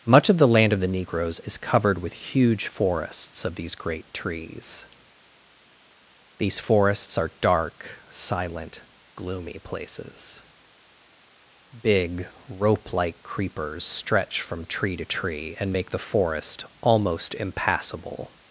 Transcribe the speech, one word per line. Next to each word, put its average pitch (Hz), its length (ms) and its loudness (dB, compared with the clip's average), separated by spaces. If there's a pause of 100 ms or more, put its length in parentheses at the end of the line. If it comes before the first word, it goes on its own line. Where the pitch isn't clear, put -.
Much 127 240 8
of 185 100 6
the 147 80 10
land 110 260 8
of 101 60 2
the 92 80 2
Negroes 87 540 -2
is - 180 -6
covered 104 420 2
with - 300 -10
huge 120 340 4
forests - 800 -2
of 82 120 -4
these 85 200 -8
great 80 380 -8
trees. - 720 -8 (1500)
These 101 240 -2
forests 101 560 2
are 82 240 -2
dark, 82 580 0 (100)
silent, 85 760 -4 (340)
gloomy 92 440 -8
places. - 840 -10 (1400)
Big, 90 460 2 (180)
rope 104 460 0
like 87 300 -2
creepers 80 600 -6
stretch - 580 0
from 82 240 -8
tree 95 300 -2
to 85 100 -6
tree 80 540 -6
and 98 140 -2
make 95 180 -2
the 90 100 -4
forest 82 680 0 (180)
almost 104 520 2
impassable. - 960 -4 (200)